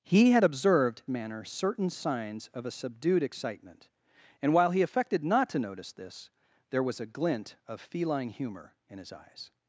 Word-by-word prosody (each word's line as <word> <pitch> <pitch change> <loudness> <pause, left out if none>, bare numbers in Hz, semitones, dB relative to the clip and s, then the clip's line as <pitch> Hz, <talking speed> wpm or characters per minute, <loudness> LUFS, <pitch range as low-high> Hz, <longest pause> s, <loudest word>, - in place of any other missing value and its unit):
He 225 +7 +7
had 235 -3 +7
observed 140 - +4
manner 110 -4 -6
certain 195 -1 -2
signs 115 -9 -5
of 125 -1 -9
a 120 - -6
subdued 140 +8 0
excitement, 135 - -8 0.5
and 145 +3 +3
while 175 0 +6
he 190 +1 +3
affected 185 -5 0
not 245 +10 +3
to - - -2
notice 100 -3 -6
this, - - -15 0.4
there 130 - +1
was 125 -2 -3
a 115 - -6
glint 125 -1 -3
of 110 -1 -11
feline 150 -8 -3
humor 110 -3 -10
in 100 - -16
his 95 - -15
eyes. - - -16
135 Hz, 175 wpm, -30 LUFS, 115-175 Hz, 0.5 s, He